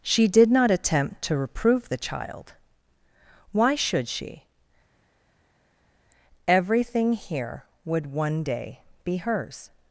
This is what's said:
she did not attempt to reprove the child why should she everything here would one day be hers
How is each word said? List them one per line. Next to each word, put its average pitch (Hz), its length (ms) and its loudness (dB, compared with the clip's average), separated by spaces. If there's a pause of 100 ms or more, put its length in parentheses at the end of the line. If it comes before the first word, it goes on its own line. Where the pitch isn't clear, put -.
she - 240 2
did 220 220 8
not 247 220 4
attempt 156 520 0
to 151 140 -2
reprove 226 520 0
the 135 80 -4
child - 560 -10 (960)
why 240 240 2
should 143 320 -2
she - 380 -12 (2000)
everything 226 640 2
here 135 520 -6 (180)
would 160 240 -4
one 151 360 -4
day 120 380 -6 (220)
be 180 140 -4
hers 175 540 -6 (200)